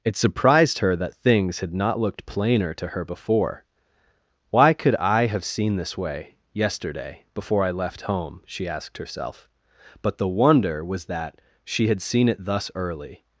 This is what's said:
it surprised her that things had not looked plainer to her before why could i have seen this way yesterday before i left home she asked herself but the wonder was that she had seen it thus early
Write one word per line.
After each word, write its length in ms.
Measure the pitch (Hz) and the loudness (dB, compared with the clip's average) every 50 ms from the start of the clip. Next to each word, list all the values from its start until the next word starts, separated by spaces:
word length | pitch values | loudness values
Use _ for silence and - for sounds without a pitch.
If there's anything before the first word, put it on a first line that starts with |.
| _ | _
it 120 | 113 104 | -2 -2
surprised 640 | - - 101 90 - - 123 143 160 165 139 - - | 2 0 0 0 4 4 6 6 6 6 4 2 0
her 160 | 107 95 90 | 0 0 0
that 180 | 85 87 78 - | 0 -2 -6 -8
things 460 | _ _ 127 117 107 95 90 90 - | _ _ 4 4 4 2 0 -2 -4
had 140 | 98 85 82 | -6 -6 -2
not 260 | 92 98 113 - 113 | -2 -2 0 0 0
looked 260 | 113 101 - - - | -2 -4 -4 -8 -16
plainer 480 | - - 98 101 113 123 113 92 80 85 | -8 -4 -2 0 2 2 2 0 -2 -4
to 140 | - 90 | -6 -8
her 180 | 85 - 92 85 | -6 -6 -6 -6
before 580 | 78 87 - - - 110 107 87 64 - - _ _ _ _ _ _ _ _ _ _ _ _ _ _ _ _ _ _ | -6 -8 -10 -2 0 2 2 2 0 -4 -10 _ _ _ _ _ _ _ _ _ _ _ _ _ _ _ _ _ _
why 240 | - 117 135 156 160 | 4 6 6 6 4
could 220 | - - 147 113 | 4 2 2 2
i 320 | - 87 98 107 113 120 | 2 2 2 2 2 2
have 180 | 113 101 98 - | 0 -2 -4 -6
seen 320 | - - - 107 107 101 | -6 -4 -2 0 0 0
this 200 | 92 85 - - | -2 -4 -6 -6
way 380 | - 92 80 73 73 87 - _ _ _ _ | -6 -6 -6 -6 -8 -10 -14 _ _ _ _
yesterday 720 | _ 104 107 101 - - - 82 73 73 64 71 - - _ _ _ | _ -2 -2 -2 -2 -4 -6 -6 -6 -6 -10 -10 -14 -16 _ _ _
before 300 | - - - 107 101 95 | -10 -2 0 0 2 2
i 80 | 92 | 0
left 300 | 90 92 90 - - - | 0 -2 -4 -6 -8 -8
home 400 | - - 101 92 85 85 87 90 _ | -4 -2 -2 -2 -2 -6 -10 -14 _
she 220 | - - - 92 | -16 -10 -8 -6
asked 300 | 85 80 76 - - _ | -6 -6 -8 -10 -12 _
herself 500 | - 85 - - - 65 62 - - _ _ _ _ _ _ _ _ - - - - | -12 -12 -10 -8 -8 -8 -8 -10 -12 _ _ _ _ _ _ _ _ -20 -20 -20 -2
but 160 | - 104 - | -2 -2 0
the 100 | - 104 | 0 -2
wonder 560 | 95 92 101 123 147 160 135 98 87 78 76 80 | -2 2 4 6 6 6 6 4 2 -4 -4 -4
was 220 | 87 95 85 - | -6 -6 -6 -6
that 340 | - 87 82 82 73 _ _ _ _ _ _ _ | -6 -6 -6 -6 -8 _ _ _ _ _ _ _
she 240 | - - - 113 | -8 -2 0 2
had 140 | 107 110 95 | 2 2 0
seen 260 | - - - 120 123 | -2 0 2 4 4
it 160 | 120 110 - 92 | 4 2 0 -4
thus 260 | 98 101 101 - - - | -4 -4 -4 -4 -6 -6
early 480 | 92 92 87 85 73 71 - - _ _ _ _ _ | -6 -4 -4 -6 -8 -10 -14 -14 _ _ _ _ _